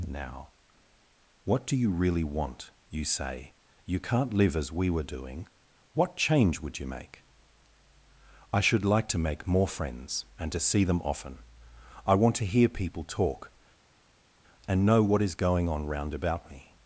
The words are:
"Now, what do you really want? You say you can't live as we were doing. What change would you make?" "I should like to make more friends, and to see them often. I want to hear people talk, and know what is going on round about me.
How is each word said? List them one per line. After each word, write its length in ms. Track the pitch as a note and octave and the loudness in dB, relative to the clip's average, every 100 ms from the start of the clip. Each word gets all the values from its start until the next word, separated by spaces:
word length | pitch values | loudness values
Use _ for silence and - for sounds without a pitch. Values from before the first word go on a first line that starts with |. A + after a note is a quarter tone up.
| E2 | -8
"Now, 420 | C#2 C2 C2 - _ _ _ _ _ _ _ _ _ | -8 -10 -12 -18 _ _ _ _ _ _ _ _ _
what 220 | - B2+ C3 | 0 0 0
do 80 | |
you 140 | C3+ A#2 | 0 2
really 340 | F2 F2+ E2+ | 4 2 2
want? 480 | D#2 D2 C#2 - - _ _ | 0 -2 -4 -8 -18 _ _
You 160 | D#2 | -6
say 480 | D2 - C2+ B1+ C#2 _ _ _ | -4 -4 -6 -8 -14 _ _ _
you 140 | - F2+ | -4 -4
can't 340 | - A#2+ C3+ | 0 0 0
live 220 | G2+ G2 | 4 4
as 160 | D#2 C#2+ | 2 -4
we 180 | D#2+ F#2 | -2 0
were 140 | E2 | -2
doing. 440 | C#2+ C2 C2 C#2+ - _ _ _ _ | -4 -10 -10 -12 -14 _ _ _ _
What 220 | - F3 | -2 -2
change 440 | - - D#3 G2 D#2+ | -2 2 4 4 2
would 200 | D2 - | -8 -8
you 80 | C2+ | -10
make?" 360 | B1+ - - _ _ _ _ _ _ _ _ _ _ - - - | -10 -14 -20 _ _ _ _ _ _ _ _ _ _ -20 -20 -2
"I 80 | G#2 | 0
should 220 | - A2+ | 2 2
like 240 | G2 A2 A2 | 4 2 2
to 80 | F2+ | 0
make 300 | D#2+ D2 - | 0 -2 0
more 200 | F2+ F#2+ | 2 2
friends, 580 | - C#2+ B1 C2+ - - - | -2 -6 -6 -10 -10 -10 -8
and 140 | D#2+ | -6
to 80 | F2 | -4
see 240 | - G#2+ | 0 2
them 180 | F#2 F2 | 2 2
often. 360 | D2 C#2+ C#2 C2 - - - - - - | 0 -6 -8 -16 -20 -20 -20 -20 -20 -8
I 100 | - | 2
want 200 | G2 A#2 A2+ | 4 4 2
to 80 | |
hear 220 | G2 A#2 A#2 | 0 4 4
people 360 | - F2+ F2 | 2 -6 -6
talk, 480 | D#2+ - F2 C2 - _ _ _ _ _ _ _ _ _ _ _ - | -10 -2 -2 -2 -14 _ _ _ _ _ _ _ _ _ _ _ -2
and 180 | F#2+ G2+ | 2 4
know 180 | A2+ | 4
what 180 | G#2 G2+ | 4 4
is 140 | G2+ - | 2 0
going 320 | F2+ F2+ E2+ | 0 2 0
on 180 | D2+ D2+ | -2 -4
round 280 | D2 D2+ | -4 -6
about 360 | D2 E2+ E2 - | -4 -4 -4 -8
me. 260 | C#2 - _ | -20 -20 _